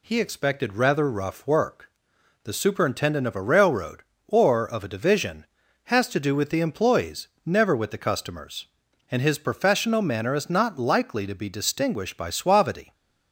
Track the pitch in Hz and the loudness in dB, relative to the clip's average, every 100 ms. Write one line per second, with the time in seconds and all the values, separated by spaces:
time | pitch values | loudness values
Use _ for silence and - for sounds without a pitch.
0 | - 233 202 - 139 135 117 98 131 147 | -2 -2 -2 -2 -2 0 -4 2 2 4
1 | 147 104 95 - - 151 107 - - _ | 0 -2 -6 -6 0 0 0 -6 -20 _
2 | _ _ _ _ - - 190 196 156 117 | _ _ _ _ -10 0 0 2 0 2
3 | 151 151 123 101 98 175 196 117 80 - | 0 0 -2 -4 2 4 4 2 -4 -12
4 | _ _ _ 214 180 117 113 113 98 95 | _ _ _ 4 4 4 0 -6 -8 -2
5 | 165 202 101 78 - _ _ _ - 247 | 2 2 0 -8 -18 _ _ _ 0 0
6 | - 180 139 143 143 165 165 - 233 214 | 2 -2 0 0 0 0 -2 0 2 2
7 | 82 78 - _ 160 196 208 131 107 - | 0 -10 -16 _ -2 2 2 2 -2 -2
8 | 120 101 - 85 71 - - _ _ _ | -2 -2 -4 -12 -14 -16 -16 _ _ _
9 | _ 127 147 143 - 117 190 196 233 220 | _ 0 0 0 -4 0 2 2 0 0
10 | 185 110 117 147 - 175 233 151 123 208 | 0 0 -2 -2 0 0 0 -2 0 0
11 | 247 110 98 98 104 104 - - 269 135 | 0 -6 -6 -6 -8 -4 -6 -2 -2 -2
12 | 92 - 170 - 175 202 151 98 - _ | -8 -6 -6 -4 4 4 4 -6 -14 _
13 | _ _ _ | _ _ _